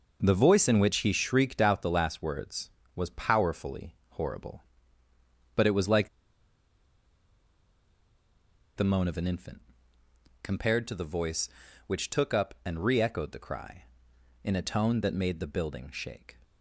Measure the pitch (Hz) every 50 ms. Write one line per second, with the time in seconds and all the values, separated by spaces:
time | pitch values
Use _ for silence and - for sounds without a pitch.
0 | _ _ _ _ - 95 98 92 123 165 202 208 - - 117 104 101 104 - -
1 | - 104 92 - - - - 131 135 123 - - 107 104 101 - - 87 85 85
2 | 82 82 - - - 78 71 69 - - - - - - _ _ _ _ _ -
3 | 90 85 - - - - 113 110 98 85 80 - - 69 65 - - 85 - _
4 | _ _ _ - 82 69 52 - - - - - _ _ _ _ _ _ _ _
5 | _ _ _ _ _ _ _ _ _ _ _ - 107 104 101 101 92 98 107 107
6 | 104 - _ _ _ _ _ _ _ _ _ _ _ _ _ _ _ _ _ _
7 | _ _ _ _ _ _ _ _ _ _ _ _ _ _ _ _ _ _ _ _
8 | _ _ _ _ _ _ _ _ _ _ _ _ _ _ _ - 101 98 98 95
9 | 90 90 80 85 85 90 90 87 - - - - - - _ _ _ _ _ _
10 | _ _ _ _ _ _ _ _ - - 98 - - 113 113 117 113 - 110 82
11 | 87 76 87 85 85 80 80 - - - - - - - - - _ - 95 90
12 | - - - 147 143 - - 107 98 - - _ _ 90 85 80 87 117 131 117
13 | 110 113 - - 78 71 - - - - 67 - - 53 - 90 - - _ _
14 | _ _ _ _ _ _ _ _ - 110 98 92 85 - - 110 107 113 120 117
15 | 101 98 - 92 92 90 87 80 85 73 - 95 82 76 69 64 64 - - -
16 | - 64 58 - _ - - - - _ _ _